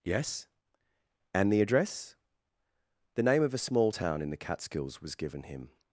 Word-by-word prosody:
"Yes." - - -2 0.9
"And 100 +2 +4
the 105 0 +6
address?" 125 +6 +1 1.0
The 115 - +2
name 135 +5 +6
of 145 -3 +1
a - - -1
small 115 -2 +3
town 85 -7 -2
in 75 -1 -4
the 75 - -6
Catskills 70 -4 -6
was - - -8
given - - -8
him. 65 -2 -13
105 Hz, 160 wpm, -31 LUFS, 75-125 Hz, 1.0 s, the